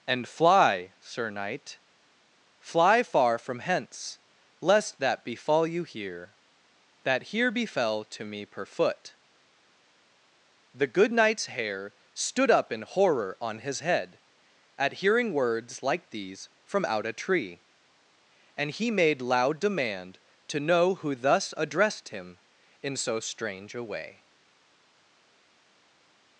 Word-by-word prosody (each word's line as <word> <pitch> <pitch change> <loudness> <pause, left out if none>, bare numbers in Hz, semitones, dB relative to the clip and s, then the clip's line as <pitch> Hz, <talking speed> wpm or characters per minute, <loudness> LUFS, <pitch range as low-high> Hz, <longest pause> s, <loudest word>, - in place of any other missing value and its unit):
And 125 -3 0
fly, 155 - +5
Sir 115 - -6
Knight! 100 -1 -8 0.8
Fly 190 +9 +5
far 120 - +3
from 120 +1 -9
hence, - - -4 0.4
lest 205 +4 +3
that 135 - 0
befall 155 +7 +1
you 170 +2 -4
here 95 - -11 0.7
that 130 -2 0
here 240 +4 +2
befell 195 - -2
to - - -12
me 105 -1 -10
per - - -11
foot - - -3 1.6
The - - 0
good 200 - +4
Knight's 225 -2 +4
hair 105 -6 -6 0.2
stood 265 +1 +1
up - - +4
in 110 - -8
horror 180 - +1
on 110 -2 -6
his 135 -1 -5
head - - -1 0.6
at 140 -1 +1
hearing 215 - +2
words 120 -1 -2
like 155 +6 -2
these 95 -4 -11
from 200 -1 -2
out 110 -1 -2
a 115 - -3
tree 100 - -2 0.9
and 145 +1 -2
he 225 +9 -2
made 160 - +3
loud 125 +4 +1
demand 105 - -2 0.3
to 150 - -3
know 175 +5 +3
who 150 -4 -4
thus 135 +9 +2
addressed 195 +8 0
him 90 -1 -13 0.4
in 140 -1 -5
so 110 -2 -2
strange 105 -1 -7
a 120 - -7
way. 110 - -10
130 Hz, 125 wpm, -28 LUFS, 110-180 Hz, 1.6 s, fly